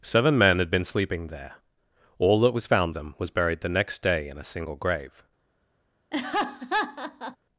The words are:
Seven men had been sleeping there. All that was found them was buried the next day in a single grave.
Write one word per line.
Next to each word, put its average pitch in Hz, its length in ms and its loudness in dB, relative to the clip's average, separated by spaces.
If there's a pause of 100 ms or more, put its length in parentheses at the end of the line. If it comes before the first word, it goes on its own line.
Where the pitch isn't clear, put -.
Seven 135 320 4
men 98 220 6
had 90 140 0
been 92 120 0
sleeping 92 440 -4
there. 69 260 -14 (640)
All 101 240 4
that 120 120 4
was 117 140 -4
found 87 280 2
them 76 260 -10
was 87 100 -4
buried 85 300 0
the 87 100 -4
next 92 320 -2
day 82 260 0
in 71 100 -14
a 71 60 -14
single 76 320 -8
grave. 73 500 -6 (2250)